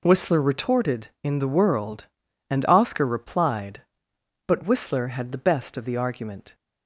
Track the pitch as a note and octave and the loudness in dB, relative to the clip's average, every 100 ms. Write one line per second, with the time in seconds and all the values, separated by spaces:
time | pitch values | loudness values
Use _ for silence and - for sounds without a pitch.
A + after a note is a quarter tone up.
0 | E3+ F#3 - E3 C#3 C#3 - B3+ F#3 A#2+ | 4 4 4 2 2 0 0 0 0 -4
1 | A2 _ D3 C#3+ C3+ D3 G3+ A#2+ G#2 G#2+ | -8 _ -4 -2 0 2 2 2 -4 -10
2 | - _ _ _ _ C3+ C3 F3+ A#3 - | -16 _ _ _ _ -2 6 4 4 0
3 | C3+ A#2 - F3 D#3+ A2 G2+ - _ _ | -2 -2 -4 0 0 0 -8 -14 _ _
4 | _ _ _ _ - E3+ E3 B3 - C3 | _ _ _ _ -2 -2 0 -2 0 -4
5 | B2 B2 B2 C3 F#3 D3 - - A2+ A#2+ | -4 -6 -8 -2 0 0 -4 -8 -4 -2
6 | B2+ A#2+ A2 G2 - _ _ _ | -4 -6 -10 -10 -16 _ _ _